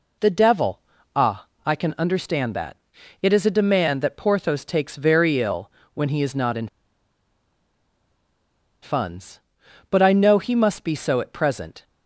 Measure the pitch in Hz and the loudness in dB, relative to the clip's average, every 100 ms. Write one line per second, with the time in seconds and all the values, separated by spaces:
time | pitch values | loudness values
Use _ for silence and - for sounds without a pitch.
0 | _ _ 214 175 220 202 110 - _ _ | _ _ -2 4 2 4 -2 -4 _ _
1 | _ 143 120 98 - _ - 156 165 156 | _ 0 0 0 -16 _ -6 -2 -4 -2
2 | 170 185 - 151 123 92 78 - _ _ | -2 -2 -4 -4 -4 -6 -10 -14 _ _
3 | - _ 196 202 208 196 202 190 160 139 | -20 _ 0 2 2 0 2 2 0 0
4 | 139 - 214 202 - 147 - 165 143 - | -4 -4 -2 -2 -2 -4 -4 -6 -4 -2
5 | 151 160 170 139 110 87 - _ _ - | 2 2 2 0 -2 -4 -8 _ _ -6
6 | 143 147 143 135 120 113 113 _ _ _ | -2 -2 -2 -2 -2 -4 -8 _ _ _
7 | _ _ _ _ _ _ _ _ _ _ | _ _ _ _ _ _ _ _ _ _
8 | _ _ _ _ _ _ _ _ - 139 | _ _ _ _ _ _ _ _ -6 -4
9 | 92 87 - - _ _ _ - _ 190 | -4 -8 -18 -20 _ _ _ -20 _ 4
10 | 190 196 202 208 - 240 214 - - 151 | 4 6 4 4 2 0 0 -2 -8 -6
11 | - 127 - - 151 123 82 - _ _ | -2 -2 -4 -4 -4 -2 -12 -16 _ _